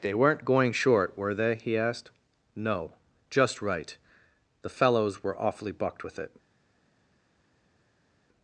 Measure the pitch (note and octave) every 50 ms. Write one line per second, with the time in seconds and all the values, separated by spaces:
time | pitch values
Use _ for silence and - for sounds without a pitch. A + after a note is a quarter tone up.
0 | - G2+ G2 A2 C3 D3 D#3 - - B2+ B2+ C3 C3 B2 A2 - - C3+ A#2+ G2+
1 | F2+ - - - G2 G2+ G#2 G2 A2+ A#2 A#2 A2+ - A#2+ A2+ A2 A2 A#2 A#2+ -
2 | - - _ _ _ _ _ _ _ _ _ G2+ G#2+ A2 G#2 F2+ E2 D2 - _
3 | _ _ _ _ _ _ - C#3 C3 A#2 - - G#2 G2+ F#2 E2 D2 - - _
4 | _ _ _ _ _ _ _ _ _ _ _ _ - - - - C3+ B2+ A#2+ A2+
5 | G#2+ G#2 F#2 - - G2 F#2+ - A2 G#2+ - - G#2+ G2+ F2+ - G#2 F2 - -
6 | F#2 E2 - - D#2 - _ - _ _ _ _ _ _ _ _ _ _ _ _
7 | _ _ _ _ _ _ _ _ _ _ _ _ _ _ _ _ _ _ _ _
8 | _ _ _ _ _ _ _ _